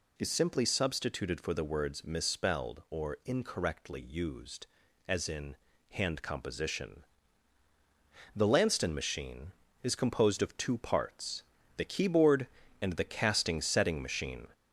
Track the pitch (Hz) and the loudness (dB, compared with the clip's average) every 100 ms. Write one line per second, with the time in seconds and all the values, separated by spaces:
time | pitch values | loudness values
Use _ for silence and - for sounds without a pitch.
0 | _ _ 101 - 170 135 120 - 135 - | _ _ -4 0 2 2 2 2 0 0
1 | 160 - 95 85 - 82 76 76 73 71 | -4 -2 -2 -2 -2 -2 0 0 -2 -4
2 | 76 80 - - 98 76 60 57 - 80 | -4 -2 -2 0 0 0 -4 -10 -8 -4
3 | 76 - - 127 117 - 87 - - 67 | -4 -6 -4 -4 -4 -2 -2 -2 -10 -10
4 | 62 78 85 62 58 - - _ _ _ | -6 -4 -4 -4 -12 -16 -16 _ _ _
5 | - 90 87 78 71 67 _ _ _ - | -4 -2 -2 -6 -8 -12 _ _ _ -2
6 | 92 78 - 71 71 65 78 - 55 50 | -2 -2 -6 -6 -6 -4 -4 -4 -10 -14
7 | - _ _ _ _ _ _ _ _ _ | -20 _ _ _ _ _ _ _ _ _
8 | _ - - 104 104 143 220 - 90 73 | _ -20 -16 2 6 6 6 2 0 0
9 | - - 67 62 80 - _ _ 127 - | -4 -4 -8 -10 -14 -16 _ _ -4 0
10 | 127 - 107 101 98 - - 120 - 80 | 0 4 4 4 -2 -2 -2 -2 0 0
11 | 57 - - - _ _ _ - - - | 0 -10 -10 -10 _ _ _ -6 -4 0
12 | 190 165 156 139 123 - - - 95 82 | 4 8 8 6 0 -12 -20 -4 -2 -2
13 | - - 110 101 - 80 - 113 95 76 | -4 2 2 2 0 0 2 2 2 0
14 | 65 - 69 62 60 _ _ | -4 -4 -6 -8 -14 _ _